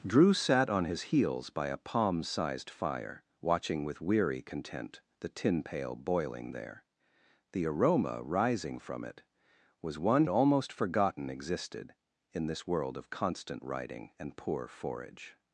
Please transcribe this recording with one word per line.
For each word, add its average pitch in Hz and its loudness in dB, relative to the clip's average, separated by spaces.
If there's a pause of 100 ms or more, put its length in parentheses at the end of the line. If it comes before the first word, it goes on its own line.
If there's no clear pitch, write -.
Drew 147 8
sat 131 4
on 98 2
his 82 -4
heels 73 2
by 73 -2
a 69 -2
palm 95 0
sized 69 -4
fire, 64 -6 (160)
watching 80 0
with 73 -6
weary 82 2
content - -8 (180)
the - -8
tin 87 0
pail 67 -6
boiling 64 -2
there. 55 -12 (680)
The 87 0
aroma 78 2
rising 82 0
from 60 -8
it - -14 (600)
was 76 -6
one 113 4
almost 135 4
forgotten 92 2
existed 67 -6 (380)
in 82 -2
this 78 -4
world 71 -2
of - -12
constant 80 -4
riding 62 -8
and 73 -10
poor 65 -4
forage. - -10 (180)